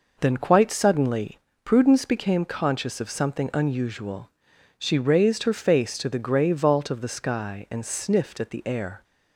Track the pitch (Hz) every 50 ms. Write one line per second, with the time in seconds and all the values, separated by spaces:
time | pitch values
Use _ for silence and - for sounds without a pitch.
0 | _ _ _ _ - 135 127 123 - - 175 196 220 220 - - - 202 185 147
1 | 135 123 120 113 104 - - _ _ _ _ _ _ - 220 247 254 269 269 262
2 | - - 240 226 - 196 185 175 175 - - - 165 147 135 131 - 123 - -
3 | 113 - - - 147 143 139 - 139 131 - 147 151 147 127 127 123 117 107 -
4 | 107 101 98 95 - _ _ _ _ _ _ _ _ _ _ _ - - 160 143
5 | 123 139 151 175 202 220 220 - - 226 214 - - - 170 135 117 - - -
6 | - 135 135 123 110 123 131 135 151 170 175 147 156 151 147 143 143 - 135 117
7 | 120 117 - - - 131 120 113 107 101 98 101 104 _ 117 117 117 - - -
8 | - - 202 202 151 - - - - _ - - - 117 127 117 101 90 98 -
9 | _ _ _ _ _ _ _